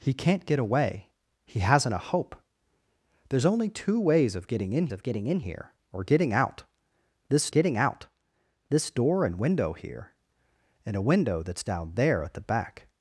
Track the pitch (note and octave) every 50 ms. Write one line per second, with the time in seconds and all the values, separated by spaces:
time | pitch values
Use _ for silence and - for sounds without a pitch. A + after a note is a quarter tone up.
0 | - C#3+ C3 - - E3+ G3 F3+ - - D3+ C#3 A#2+ G#2 A#2+ C#3+ C#3+ G#2 - G#2
1 | - _ _ _ _ _ _ _ _ - - A2 F#2 F#2+ C3+ D3 - B2+ G#2 F2
2 | - - - F3+ - - - - _ _ _ _ _ _ _ _ _ _ _ _
3 | _ _ _ _ _ _ C3+ C3 A#2+ F3 G#3+ A#3 A3+ G#3 A3 - - - G#3 A#3
4 | G#3 D#3+ D3+ E3 C#3 A2 F#2 F2+ F2 - B2 G#2 G#2 F#2 G#2+ D#3 F3+ C#3 G2+ F#2
5 | - C3 A2 G#2+ G2+ B2 F3 F#3 B2+ E2+ E2 - - - _ _ _ _ - F#2
6 | F#2 - C#3 D#3+ F3+ C3 G2 A#2 C3 - - - - _ _ _ _ _ _ _
7 | _ _ _ _ _ _ C#3 D3+ - - - D3 E3 F#3 B2 G#2+ C3+ B2+ - -
8 | - _ _ _ _ _ _ _ _ _ _ _ _ _ C#3+ D#3 - - _ C3
9 | A#2+ C#3+ F3 F#3+ E3+ G2+ E2+ F2+ A2 D#3 F#3+ D3+ G2+ D#2 D2+ - - - A#1+ A#1
10 | - - _ _ _ _ _ _ _ _ _ _ _ _ _ _ _ A2 G2+ G2+
11 | G2 A#2+ E3+ G3+ E3 A2+ F2+ E2 E2+ F#2 F2+ - - - F#2+ E2+ E2 E2 E2+ G#2+
12 | C3 D#3+ C3 E2+ D2 - - - G#2+ - A2 A#2 - - _ - - _ _ _